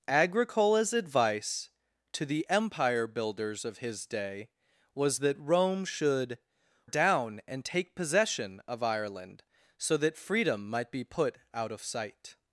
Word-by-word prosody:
Agricola's 215 - +4
advice 120 - +1 0.4
to 155 - -3
the 150 +3 -1
empire 150 - +2
builders 110 -2 -4
of 115 -5 -7
his 110 -5 -7
day 100 +2 -6 0.5
was 140 -1 +2
that 140 0 +2
Rome 185 +5 +2
should 130 -7 0 0.5
"down 110 -1 +3
and 130 0 -9
take 180 +1 -2
possession 175 - +1
of 120 -1 -4
Ireland, 105 -4 -4 0.3
so 160 - +2
that 155 +1 +1
freedom 155 - 0
might 120 +2 -3
be 130 -2 -4
put - - -2
out 115 -1 -4
of 105 - -11
sight." - - -7
130 Hz, 135 wpm, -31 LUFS, 110-175 Hz, 0.5 s, Agricola's